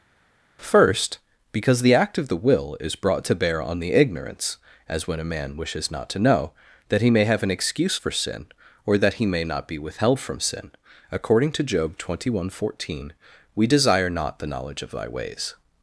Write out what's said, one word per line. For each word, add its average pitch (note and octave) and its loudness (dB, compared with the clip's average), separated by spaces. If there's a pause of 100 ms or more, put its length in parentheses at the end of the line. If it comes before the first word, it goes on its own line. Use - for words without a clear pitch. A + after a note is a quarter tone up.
(600)
First, - 4 (340)
because A#2+ 4
the B2 8
act D#3 2
of D3 -4
the F#2+ -2
will E2+ 0
is D#2+ -4
brought E2 0
to A2+ 0
bear E2 -2
on E2 -4
the E2+ -2
ignorance: - 0 (320)
as D#2+ -4
when D#2+ -4
a D#2+ -6
man D2 -6
wishes D#2+ -8
not C#2+ -8
to - -6
know, G#2 2 (380)
that G#2 2
he A#2+ 4
may A2 4
have G#2+ 0
an G2 0
excuse D3+ -2
for - -4
sin, - -6 (380)
or G2+ 4
that G2+ 2
he A2 0
may E2+ 0
not C#2+ -6
be D#2 -8
withheld G#2+ 0
from - -10
sin; - -8 (400)
according A#2+ 2
to D#3 -4
Job D#2+ -2
twenty F2+ -6
one F#2 -2
fourteen: - -8 (420)
"We A2 2
desire G#2+ 4
not D#2+ -4
the D2+ -6
knowledge C2+ -8
of A#1+ -14
Thy A1+ -8
ways." - -8 (280)